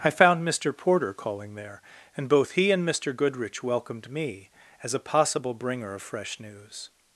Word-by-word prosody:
I 155 - +6
found 175 +1 +7
Mister 160 -3 0
Porter 180 - +2
calling 105 +1 -8
there, 105 -1 -14 0.3
and 140 -2 -5
both 140 0 +4
he 190 +2 +5
and 190 -2 +3
Mister 160 -3 -1
Goodrich 130 -2 -2
welcomed 120 -1 -4
me 130 -11 -7 0.3
as - - -3
a - - -1
possible 150 -4 +1
bringer 120 -3 -6
of 100 - -10
fresh - - -8
news. 105 -1 -14
130 Hz, 175 wpm, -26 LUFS, 105-155 Hz, 0.3 s, found